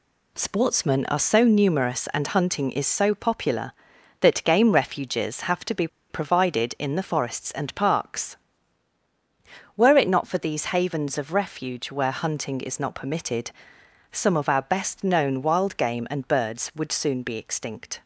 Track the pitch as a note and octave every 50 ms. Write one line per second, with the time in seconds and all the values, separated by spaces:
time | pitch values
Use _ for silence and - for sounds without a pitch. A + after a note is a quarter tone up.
0 | _ _ _ _ _ _ _ - - - - G3+ A#3+ - G#3+ - - D3+ C3+ C#3
1 | - - - D3 - - - G#3+ B3 A#3 G#3+ G#3 G3+ F#3+ E3 C#3 B2+ B2 B2+ -
2 | - - - D3+ C#3+ - - F#3+ F3 F3+ - - C#3 C3 - C#3 C#3 - - -
3 | G3+ G#3 G#3 _ - F3 E3+ - - D3+ B2 A2 A#2 B2 _ _ _ _ _ -
4 | _ _ _ _ - F3 - - _ E3 D#3+ F#3+ A3+ A3+ F#3 D3 B2+ - - -
5 | C#3 B2+ - A#2+ G#2 G#2+ B2 - - - F3+ - - - A3 - E3+ D#3+ _ _
6 | _ _ - - D3+ - F3 F3+ F#3+ F3+ D3 A2+ A#2 A#2+ - _ D3 C#3 C#3+ F3+
7 | F#3+ - F3 D#3 B2 A#2 - - - - - - D3 C3 - - G3+ G3 D#3 A#2+
8 | - - - - - - - _ _ _ _ _ _ _ _ _ _ _ _ _
9 | _ _ _ _ _ _ _ _ _ - - - - _ _ - A3+ C4 D4 C#4+
10 | - - F#3+ F3 - - - F3 - D#3+ D3+ D3+ - - - F3+ F3+ F3+ F3 D#3
11 | D3 C#3+ - D3+ C#3 C#3+ E3 G3+ G3 - - - C3 B2+ B2+ A#2+ - - C#3 C#3+
12 | C3+ C3 C3 - - D#3+ D3+ C#3+ - D3 C3+ B2+ - C3 - - C#3 B2+ - -
13 | - C3+ D3+ E3 - - A#2+ A#2 A#2+ - - - - - - - _ _ _ _
14 | _ _ - - - G#3+ F3 D#3 C#3 - C#3+ C3+ C3+ _ F#3 G3 G3 - - -
15 | - F#3+ F3+ E3 C#3+ C#3 C3+ C3 C3 D#3 D#3+ F3+ G3 G3+ - - C3+ A#2 A#2+ A#2+
16 | A#2 - C#3+ C#3+ B2+ _ D3+ C3+ A#2 A2 A#2 A#2+ - - _ D#3 D#3 D3+ - -
17 | - D3+ C3+ B2+ B2 B2 A#2 A2 - - - - - A#2+ G#2+ A2+ - - - -
18 | _